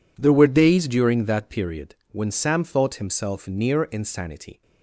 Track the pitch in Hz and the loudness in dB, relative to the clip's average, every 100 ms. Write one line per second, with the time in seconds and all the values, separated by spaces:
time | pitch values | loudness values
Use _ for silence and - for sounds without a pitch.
0 | _ - 139 143 147 139 160 180 151 123 | _ 0 4 6 4 4 4 4 0 0
1 | 120 120 107 107 - - 90 78 71 - | 2 2 0 -2 -4 -6 -6 -6 -12 -18
2 | _ 101 107 - 151 160 160 139 135 - | _ -6 -4 -2 -2 -2 0 0 0 -2
3 | 98 - 104 95 - 95 120 147 160 107 | -8 -6 -6 -6 -6 -2 0 0 -2 -6
4 | 104 - 85 73 - - _ _ | -6 -8 -10 -10 -16 -20 _ _